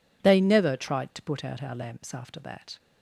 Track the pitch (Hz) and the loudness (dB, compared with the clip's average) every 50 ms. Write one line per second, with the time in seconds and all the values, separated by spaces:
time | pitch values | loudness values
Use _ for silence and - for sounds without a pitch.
0 | _ _ _ _ - 196 196 190 190 190 214 220 180 147 131 - - - 143 131 | _ _ _ _ 4 6 6 6 6 4 4 4 4 2 -2 -2 -4 -4 -4 -4
1 | 127 - _ - _ - 147 131 - 131 131 123 139 131 123 120 117 117 117 123 | -4 -8 _ -14 _ -8 -8 -6 -6 -10 -10 -10 -10 -10 -10 -10 -10 -12 -12 -14
2 | - - - 127 127 - - - 131 - - - _ - - _ _ _ _ _ | -16 -14 -14 -14 -14 -16 -18 -16 -14 -14 -16 -16 _ -20 -20 _ _ _ _ _